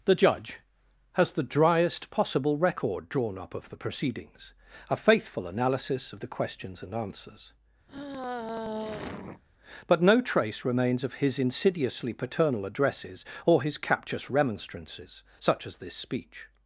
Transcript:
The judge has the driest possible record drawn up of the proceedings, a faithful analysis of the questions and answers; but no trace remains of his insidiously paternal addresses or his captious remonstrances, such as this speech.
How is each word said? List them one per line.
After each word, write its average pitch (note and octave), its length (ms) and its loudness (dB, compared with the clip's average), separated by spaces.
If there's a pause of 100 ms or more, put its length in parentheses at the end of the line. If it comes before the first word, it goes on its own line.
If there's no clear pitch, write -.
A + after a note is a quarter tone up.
The F#3+ 100 6
judge A#2 420 2 (560)
has F3 200 2
the D#3+ 100 -2
driest E3 640 2
possible D3 480 0
record A#2+ 500 -2
drawn A2+ 300 -2
up F2+ 160 -12
of - 160 -10
the - 80 -14
proceedings, - 760 -6 (360)
a C3+ 80 0
faithful - 480 2
analysis B2+ 680 -2
of G2+ 100 -14
the A#2 60 -8
questions - 540 -6
and - 140 -10
answers; - 580 -8 (2250)
but E3+ 160 4
no G3+ 180 8
trace B2 460 0
remains B2 380 2
of - 180 -6
his C#3 160 2
insidiously B2+ 760 0
paternal B2+ 520 0
addresses G2+ 580 -2 (220)
or E3 160 8
his C#3+ 160 -2
captious - 500 -2
remonstrances, A2 920 -2 (180)
such - 280 0
as F#2+ 100 -12
this - 180 -10
speech. - 520 -8 (180)